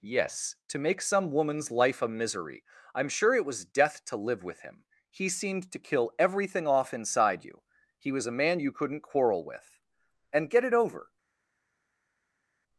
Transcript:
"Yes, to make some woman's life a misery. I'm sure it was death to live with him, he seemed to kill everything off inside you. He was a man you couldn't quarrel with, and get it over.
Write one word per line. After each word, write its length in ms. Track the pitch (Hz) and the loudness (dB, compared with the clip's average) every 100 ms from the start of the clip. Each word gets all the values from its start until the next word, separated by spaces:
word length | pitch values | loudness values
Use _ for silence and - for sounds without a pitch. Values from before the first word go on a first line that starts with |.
"Yes, 520 | 101 120 78 - - - - | -2 -2 -2 -4 -10 -12 -10
to 100 | 143 | -4
make 200 | 151 190 | -2 -2
some 300 | - 202 180 | 0 0 2
woman's 400 | 143 151 151 143 | 0 0 -2 -2
life 320 | 117 127 131 | 4 4 4
a 60 | 117 | -4
misery. 560 | 110 113 101 78 64 _ - - | -2 -4 -4 -8 -12 _ -20 -10
I'm 120 | 127 139 | -4 -4
sure 280 | - 214 | 2 2
it 100 | 254 | 2
was 200 | 143 113 | -2 -8
death 380 | 90 135 147 - | -4 4 4 2
to 120 | - 117 | -8 -4
live 260 | 107 113 | -2 -2
with 180 | 90 80 | -4 -10
him, 240 | 67 - _ _ _ | -16 -20 _ _ _
he 180 | - 190 | -4 -4
seemed 420 | - 202 190 185 | -2 -4 -4 -6
to 160 | - - | -14 -2
kill 240 | 139 117 - | 0 0 2
everything 480 | 185 196 196 196 | 2 2 -2 -2
off 260 | 156 135 127 | 2 2 2
inside 540 | 123 107 127 107 90 | -6 -4 2 4 2
you. 200 | - - _ _ _ _ | -8 -20 _ _ _ _
He 160 | 143 | -4
was 120 | 135 117 | -4 -4
a 60 | |
man 300 | 120 151 180 | 0 0 2
you 100 | 139 | -2
couldn't 320 | - 147 117 | -2 -4 -6
quarrel 400 | - 143 123 95 | -2 2 2 2
with, 380 | 73 58 - _ _ _ _ _ _ | -4 -14 -18 _ _ _ _ _ _
and 180 | 147 160 | -2 2
get 140 | 233 | 2
it 100 | 247 | 4
over. 380 | 233 208 - - _ _ _ _ _ _ _ _ _ _ _ _ _ _ _ _ | 2 2 -4 -18 _ _ _ _ _ _ _ _ _ _ _ _ _ _ _ _